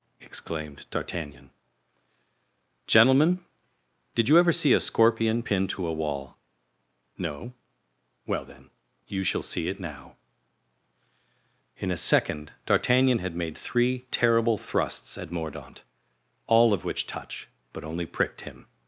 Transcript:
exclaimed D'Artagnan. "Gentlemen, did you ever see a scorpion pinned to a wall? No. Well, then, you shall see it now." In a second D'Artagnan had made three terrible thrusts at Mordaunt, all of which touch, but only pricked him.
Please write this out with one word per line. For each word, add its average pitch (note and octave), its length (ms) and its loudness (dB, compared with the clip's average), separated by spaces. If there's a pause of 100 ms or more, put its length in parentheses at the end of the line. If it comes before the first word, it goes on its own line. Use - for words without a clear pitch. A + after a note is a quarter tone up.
(180)
exclaimed D#2 680 -8
D'Artagnan. C#2+ 600 -6 (1400)
"Gentlemen, C3+ 520 4 (760)
did A2 120 2
you D#3 120 6
ever F3 120 4
see D3 220 2
a F#2+ 60 4
scorpion A2+ 640 2
pinned F#2+ 300 0
to F2+ 140 -4
a E2 80 0
wall? D2 440 -4 (800)
No. E2+ 360 -6 (720)
Well, D#2+ 200 -2
then, C#2 240 -18 (380)
you F#2+ 180 -2
shall E2+ 180 -2
see E2 240 -4
it F#2 140 -6
now." D2+ 340 -10 (1600)
In F#2 140 -2
a F2 60 0
second D#2+ 560 0 (120)
D'Artagnan B2 540 2
had F2+ 160 -2
made E2 220 -2
three B2 540 0
terrible A#2 460 2
thrusts - 600 -2
at F2+ 140 -8
Mordaunt, D#2 520 -6 (640)
all A2+ 260 6
of F2+ 120 -2
which E2+ 200 -2
touch, - 440 -10 (240)
but D#2+ 100 -6
only E2 220 -4
pricked - 380 -2
him. - 240 -14 (220)